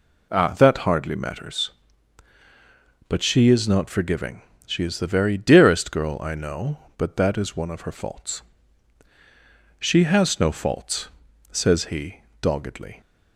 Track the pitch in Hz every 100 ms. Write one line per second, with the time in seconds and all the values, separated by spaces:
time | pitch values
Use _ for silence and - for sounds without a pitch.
0 | _ _ _ 98 87 - 135 - - 82
1 | 78 76 - - - - - _ _ _
2 | _ _ _ _ _ _ _ _ _ _
3 | _ - - 123 120 120 110 95 - -
4 | 85 80 62 - _ _ - - 85 -
5 | 87 95 104 101 107 165 131 82 - -
6 | 78 71 78 78 76 73 123 147 - -
7 | - - 95 104 98 - 85 82 - -
8 | - - - - _ _ _ _ _ _
9 | _ _ _ _ _ _ _ _ - 170
10 | 160 202 185 - 82 - - - - -
11 | - - _ _ _ - 101 85 - 80
12 | 76 - _ _ 85 73 67 - 50 -
13 | _ _ _